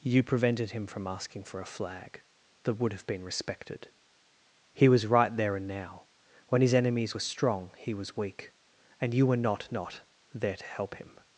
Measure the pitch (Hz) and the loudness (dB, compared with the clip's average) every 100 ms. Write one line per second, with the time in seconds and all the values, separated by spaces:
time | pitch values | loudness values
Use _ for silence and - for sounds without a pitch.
0 | 131 127 123 127 120 120 110 117 104 104 | 6 4 4 2 2 2 -2 -6 -8 -8
1 | 95 95 - 101 95 95 92 - 92 92 | -6 -8 -10 -12 -12 -12 -12 -8 -8 -8
2 | - - _ _ _ _ - 110 117 98 | -16 -20 _ _ _ _ -4 0 -2 -2
3 | - 98 92 - - 95 - - - _ | -6 -8 -6 -8 -8 -10 -12 -14 -16 _
4 | _ _ _ _ _ _ _ - 135 123 | _ _ _ _ _ _ _ 4 6 6
5 | 104 117 113 113 104 98 98 98 92 - | 6 4 4 2 -2 -2 -6 -8 -10 -14
6 | _ _ _ - _ 127 127 123 123 117 | _ _ _ -20 _ 4 6 6 4 0
7 | 113 110 - - 131 98 90 - - 101 | -2 -4 -8 0 0 0 -6 -10 -8 -6
8 | 95 - 101 - - _ _ _ _ _ | -6 -6 -6 -8 -20 _ _ _ _ _
9 | 123 123 131 120 117 101 - 110 87 - | 0 4 4 4 2 -2 -4 -8 -8 -12
10 | _ _ _ 113 104 92 - - 98 - | _ _ _ -4 -4 -4 -10 -8 -8 -8
11 | - - _ | -16 -20 _